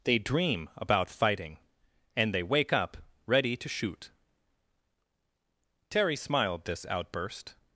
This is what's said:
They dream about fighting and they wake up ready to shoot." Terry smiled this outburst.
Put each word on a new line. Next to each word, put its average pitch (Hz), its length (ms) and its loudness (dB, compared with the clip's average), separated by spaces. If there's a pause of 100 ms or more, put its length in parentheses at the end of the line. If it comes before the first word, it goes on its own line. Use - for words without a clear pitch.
They 123 140 4
dream 120 580 0
about 95 340 2
fighting 95 500 0 (560)
and 110 180 2
they 90 100 0
wake 139 300 2
up 98 240 0 (280)
ready 123 320 2
to - 120 -10
shoot." - 420 -6 (1800)
Terry 190 260 2
smiled 104 500 0
this 85 200 -6
outburst. - 720 -6 (200)